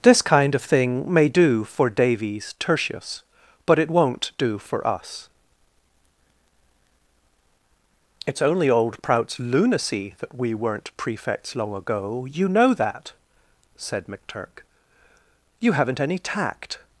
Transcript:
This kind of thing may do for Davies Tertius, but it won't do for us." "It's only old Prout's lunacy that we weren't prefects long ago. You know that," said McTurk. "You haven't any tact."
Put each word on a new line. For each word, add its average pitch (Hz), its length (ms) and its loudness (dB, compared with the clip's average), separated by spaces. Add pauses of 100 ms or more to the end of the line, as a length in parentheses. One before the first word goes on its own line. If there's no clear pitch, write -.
This 240 180 8
kind 143 340 4
of 123 80 -2
thing 127 480 0
may 160 160 6
do 135 360 4
for 123 260 0
Davies 110 680 0
Tertius, - 640 -4 (440)
but 165 120 6
it 156 120 0
won't 165 480 0
do 113 200 -2
for - 280 -8
us." - 420 -6 (3000)
"It's - 160 -4
only 156 280 2
old 117 320 2
Prout's - 380 0
lunacy 123 800 -2
that - 160 -12
we 120 180 -2
weren't 107 440 -6
prefects - 580 -8
long 104 200 -4
ago. 107 540 -6
You 165 180 -2
know 233 260 4
that," - 400 -4 (600)
said - 320 -8
McTurk. - 560 -14 (960)
"You 226 140 2
haven't 135 260 0
any 156 200 -2
tact." - 600 -6 (220)